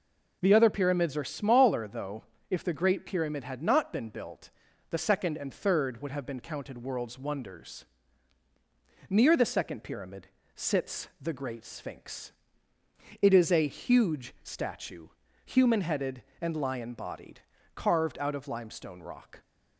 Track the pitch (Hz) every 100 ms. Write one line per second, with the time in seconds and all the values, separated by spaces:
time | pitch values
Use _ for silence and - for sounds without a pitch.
0 | _ _ _ _ 190 214 226 - 180 180
1 | 170 147 139 - 208 247 254 131 107 113
2 | 98 107 - _ _ 180 - 147 190 196
3 | - 180 156 151 127 127 170 277 - 151
4 | 113 104 85 85 - _ _ _ _ 160
5 | - 196 175 147 139 - 208 170 135 113
6 | 139 147 131 131 - 151 135 123 123 127
7 | 120 131 139 143 107 87 - - - _
8 | _ _ _ _ _ _ _ _ _ _
9 | - 196 262 294 240 196 - 123 - 117
10 | 92 98 - _ _ - - 190 - -
11 | - _ 139 135 135 117 - - 127 76
12 | - - - _ _ _ _ _ _ _
13 | - - 202 185 165 165 151 - - 247
14 | 202 151 123 - - - 117 87 - 87
15 | 80 _ _ _ - 254 254 220 165 147
16 | 135 127 _ _ 170 156 135 127 120 117
17 | 95 82 - - _ _ _ - 214 165
18 | 160 - 143 143 135 117 113 - 110 90
19 | 85 71 - - _ _ _